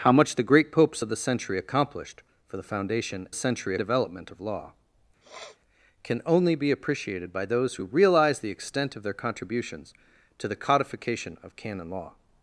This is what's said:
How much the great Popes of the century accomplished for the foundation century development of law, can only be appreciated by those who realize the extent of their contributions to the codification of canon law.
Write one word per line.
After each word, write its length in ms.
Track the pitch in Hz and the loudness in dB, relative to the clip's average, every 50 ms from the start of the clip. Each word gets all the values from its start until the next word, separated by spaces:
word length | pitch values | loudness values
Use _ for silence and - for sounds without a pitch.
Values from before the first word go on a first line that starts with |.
How 100 | - 127 | 6 8
much 220 | 123 143 151 - - | 8 8 6 4 2
the 160 | - 117 107 | -4 4 6
great 220 | 139 156 151 - | 6 6 6 4
Popes 320 | - 165 160 147 - - | 4 4 4 4 2 -8
of 80 | 120 107 | -6 -4
the 80 | 110 | -6
century 420 | - - 135 123 113 - - 98 92 | -4 -2 -2 -2 -2 -2 -4 -4 -4
accomplished 640 | - - - 135 143 - - 87 76 - - - _ _ _ _ _ | -4 -2 0 0 0 0 -4 -12 -12 -12 -16 -20 _ _ _ _ _
for 100 | _ - | _ -12
the 60 | 98 | -10
foundation 640 | 98 - 107 101 98 98 110 117 107 - 104 95 92 - - | -8 -6 -4 -4 -2 -2 -2 -4 -4 -6 -8 -10 -10 -10 -8
century 420 | - - 131 117 - - 98 95 101 | -2 -2 -2 -2 -2 -2 -2 -2 -2
development 520 | 104 95 120 131 113 90 87 92 101 - | 0 0 0 0 0 -2 -6 -14 -14 -16
of 80 | 101 85 | -14 -10
law, 360 | 92 107 101 85 - - - _ _ _ _ _ _ _ _ _ _ - - - - - - _ _ _ _ _ _ _ _ _ | -8 -6 -6 -6 -8 -12 -20 _ _ _ _ _ _ _ _ _ _ -20 -18 -18 -18 -18 -20 _ _ _ _ _ _ _ _ _
can 180 | - - 120 120 - | -4 -4 -4 -2 2
only 280 | 165 165 180 180 170 165 | 4 4 4 6 4 2
be 160 | 143 143 143 | 2 2 0
appreciated 640 | 131 - - - 143 - - 110 98 90 87 85 | 0 0 0 -4 -2 -2 -4 -6 -6 -6 -8 -6
by 140 | 90 95 98 | -4 -6 -2
those 300 | 95 117 120 131 123 - | 0 0 0 0 0 -2
who 80 | - 95 | -6 -8
realize 560 | 92 110 165 202 190 180 160 151 151 139 - | -2 4 4 6 6 8 6 6 4 2 0
the 100 | - 104 | -4 -8
extent 440 | 92 - - - - 139 143 135 - | -8 -8 -10 -6 -4 -4 -4 -4 -6
of 80 | 113 | -6
their 120 | 101 104 98 | -6 -6 -6
contributions 800 | - - 117 113 - - 90 113 120 113 - - 78 67 - _ _ _ _ _ _ _ _ _ | -2 -4 -4 -4 -4 -6 -4 -4 -4 -4 -4 -10 -14 -14 -18 _ _ _ _ _ _ _ _ _
to 100 | _ - | _ -4
the 80 | 104 - | -4 -4
codification 840 | - - - 139 139 139 - - 107 - 123 117 - - - - - | -4 2 2 4 4 2 -2 -6 -8 -4 -4 -4 -4 -6 -12 -14 -14
of 160 | - 90 _ | -18 -20 _
canon 320 | - - 110 104 95 85 82 | -12 -10 -8 -8 -8 -8 -8
law. 240 | 95 92 82 73 - _ _ _ _ _ | -8 -8 -8 -10 -16 _ _ _ _ _